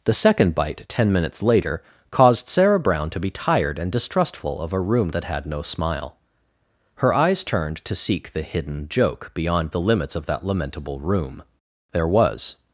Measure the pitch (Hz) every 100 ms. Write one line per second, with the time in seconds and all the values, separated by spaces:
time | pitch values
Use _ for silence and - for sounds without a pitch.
0 | - - 214 214 98 78 76 - - -
1 | 107 95 76 - 110 113 80 78 _ _
2 | _ - 127 120 - - 196 202 123 80
3 | 78 - 95 - - 156 73 71 90 117
4 | - 185 175 - 76 69 82 95 92 120
5 | 90 85 80 76 71 73 - - 82 78
6 | 73 _ _ _ _ _ _ _ _ -
7 | 127 101 165 190 - 101 78 78 - 95
8 | - 90 - 78 76 85 71 73 76 -
9 | 110 - - - 82 87 80 90 90 110
10 | 71 85 78 76 95 95 69 76 73 69
11 | 78 98 69 69 - _ _ _ _ 87
12 | 82 104 90 55 - - _